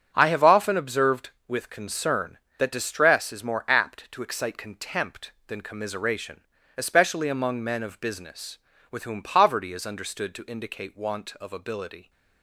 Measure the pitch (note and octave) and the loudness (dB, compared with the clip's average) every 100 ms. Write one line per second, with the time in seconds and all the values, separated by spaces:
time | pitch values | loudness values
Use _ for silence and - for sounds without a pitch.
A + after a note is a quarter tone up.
0 | _ - D#3 D#3+ D#3 G3+ G#3 F#3+ C3+ B2+ | _ 4 4 8 10 10 6 -2 0 2
1 | C3+ B2+ - _ - A#2+ - - G2+ - | 2 2 -6 _ -6 -4 -4 -12 -8 -4
2 | D#3+ A#2+ E2+ E2 _ - C3 B2 - - | 0 0 -2 -12 _ -2 -2 -2 -6 6
3 | D#3 B2+ - G#2+ A#2 A2+ - B2 E2+ - | 6 6 2 -8 -4 -4 2 2 2 -8
4 | - - A#2 - A#2+ - A2 G2 - F3+ | -16 -10 -8 -4 -6 -6 -14 -14 -8 -6
5 | - - - _ _ G#2 - G#2+ G#2+ F#2+ | -6 -10 -20 _ _ -12 -10 -10 -8 -4
6 | A2 G#2+ - - _ _ _ - - E3+ | -2 -2 -8 -16 _ _ _ -8 2 4
7 | F#3 E3 D3+ C3+ B2+ B2 A2+ A#2 A2 F#2 | 4 0 -4 -2 -2 -2 -4 -4 -6 -6
8 | A#2 F#2+ E2+ - - - _ _ _ A#2+ | -6 -6 -12 -14 -14 -14 _ _ _ -12
9 | A#2+ G#2+ - F#3 G3 A#2 F#2 F2+ G#2+ G2+ | -8 -8 -6 2 2 2 -6 -8 -8 -8
10 | F#2+ - G2+ - - A2+ G#2+ - G2 G2 | -10 -8 -8 -8 -12 -10 -10 -10 -12 -6
11 | G#2+ G#2 G2 - G2+ F#2+ F2+ G#2+ F2+ F2 | -4 -4 -10 -14 -12 -10 -8 -8 -8 -12
12 | _ _ _ _ | _ _ _ _